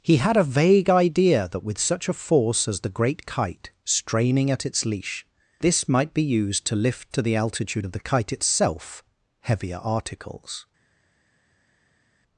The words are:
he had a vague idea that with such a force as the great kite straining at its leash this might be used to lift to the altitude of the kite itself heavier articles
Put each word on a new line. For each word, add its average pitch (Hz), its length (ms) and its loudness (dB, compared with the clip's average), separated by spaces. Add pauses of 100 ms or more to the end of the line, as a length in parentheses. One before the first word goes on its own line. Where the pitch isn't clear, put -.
he 160 140 4
had 185 180 2
a 208 80 6
vague 165 460 4
idea 175 600 4
that 90 120 -6
with 107 140 -6
such - 320 -2
a 180 40 -2
force 120 540 2
as 104 120 -4
the 107 100 -4
great 120 380 -2
kite - 420 -4 (160)
straining 127 640 0
at 131 160 -2
its - 180 -4
leash - 440 -6 (320)
this 165 280 0
might 139 240 2
be 156 120 0
used 107 420 0
to 113 100 -2
lift 117 380 -2
to 135 80 0
the 113 140 0
altitude 110 500 -4
of 98 80 -8
the 101 80 -8
kite - 320 -2
itself - 720 -2 (380)
heavier 92 380 -4
articles - 880 -8 (1700)